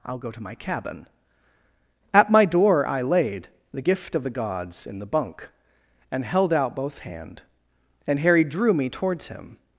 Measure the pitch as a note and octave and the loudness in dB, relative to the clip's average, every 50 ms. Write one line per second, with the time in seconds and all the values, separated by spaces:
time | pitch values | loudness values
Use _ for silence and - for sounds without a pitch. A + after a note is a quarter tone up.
0 | _ - B2+ B2 B2+ A#2 A2 A2+ G#2+ F#2 A2+ - - F#3 F3 B2+ - - - - | _ -8 -8 -6 -6 -8 -8 -8 -10 -10 -10 -8 -6 -4 -4 -4 -4 -6 -8 -8
1 | - - _ _ _ _ _ _ _ _ _ _ _ _ _ _ _ _ _ _ | -14 -20 _ _ _ _ _ _ _ _ _ _ _ _ _ _ _ _ _ _
2 | _ _ - G3 - - G#3+ A3 G#3+ E3 F3 F3 G3 G#3 F3+ D3 C#3 B2+ C#3 C3+ | _ _ 6 6 6 8 4 4 4 4 4 2 4 4 4 2 0 0 -2 -2
3 | B2+ C3 E3+ F3+ D3 G#2+ G2 F#2+ - - _ _ _ _ - C3+ C3 E3+ F#3+ F#3 | -2 0 0 0 0 0 -4 -8 -10 -14 _ _ _ _ -10 -2 0 0 0 0
4 | - - - D3+ B2 C3 A2+ B2+ A2+ G#2 F#2 F2+ F2+ F2 F2 - - A#2+ G#2+ G2 | -4 -4 -4 -2 -2 -2 -4 -4 -4 -2 -2 -4 -4 -6 -10 -14 -12 -10 -10 -10
5 | G#2 G#2 D3+ D#3 B2+ F#2 - - - - _ _ _ _ _ _ _ _ _ _ | -6 -2 -2 -2 -2 -2 -8 -14 -18 -18 _ _ _ _ _ _ _ _ _ _
6 | _ _ - C3 B2+ G#2+ D3+ F#3 G3 E3+ D#3+ D3+ C3+ A#2+ G2+ C3 C3+ D3 - - | _ _ -4 -4 -4 0 2 2 4 4 4 2 2 0 -2 -4 -6 -6 -6 -10
7 | - G2+ F2 E2 E2 - - - - _ _ _ _ _ _ _ _ _ _ _ | -12 -10 -10 -10 -10 -12 -14 -18 -20 _ _ _ _ _ _ _ _ _ _ _
8 | _ - C#3+ C#3+ D#3 F3 F3 E3 D#3+ D3 C3 F3+ A#3 A#3 F#3+ D3+ C3 B2+ - - | _ -2 0 4 4 6 6 6 4 4 0 2 4 4 4 4 2 -2 -2 -2
9 | F#3 F#3 F3+ - - - G2+ G2 F2+ F2 A2 _ _ _ _ | -2 -2 -2 -2 -6 -10 -10 -12 -12 -16 -18 _ _ _ _